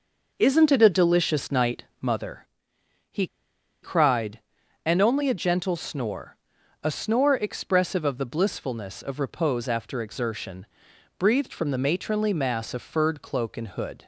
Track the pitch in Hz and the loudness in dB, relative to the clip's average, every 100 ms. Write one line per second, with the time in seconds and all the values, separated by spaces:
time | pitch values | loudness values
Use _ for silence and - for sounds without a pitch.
0 | _ _ _ _ 262 277 320 254 220 185 | _ _ _ _ 4 6 6 8 6 6
1 | 170 175 - 147 - 135 123 - - _ | 4 4 2 -2 0 0 2 -2 -12 _
2 | 127 110 98 69 _ _ _ _ _ _ | -2 -2 -4 -10 _ _ _ _ _ _
3 | _ - 185 _ _ _ _ _ - 170 | _ -6 -6 _ _ _ _ _ -4 2
4 | 147 120 110 110 _ _ _ _ 160 175 | 4 2 -2 -10 _ _ _ _ -2 2
5 | 208 277 285 208 180 180 190 170 - 143 | 4 2 0 0 0 0 -2 -6 -6 -6
6 | 117 90 - _ _ _ _ _ 156 - | -4 -6 -10 _ _ _ _ _ -6 -4
7 | - 233 285 269 208 - - 185 180 180 | -2 2 2 0 -2 -8 0 2 2 -2
8 | 151 127 127 151 202 - 139 117 98 - | -2 -2 -4 0 -2 -2 -6 -6 -8 -8
9 | - 135 131 - 160 123 123 117 - 127 | -8 -4 -6 -2 0 0 -2 -4 -4 -6
10 | 110 - 120 107 - 92 98 _ _ _ | -6 -4 -4 -4 -10 -12 -16 _ _ _
11 | _ _ 196 254 269 - 147 127 139 180 | _ _ 2 2 -2 -4 -2 0 0 -2
12 | - 214 214 175 131 117 113 123 - 156 | -2 -2 0 0 0 -2 -4 -8 -6 -2
13 | 156 156 - 131 117 - 110 - 92 65 | -2 -2 -6 -4 -4 -6 -8 -6 -6 -8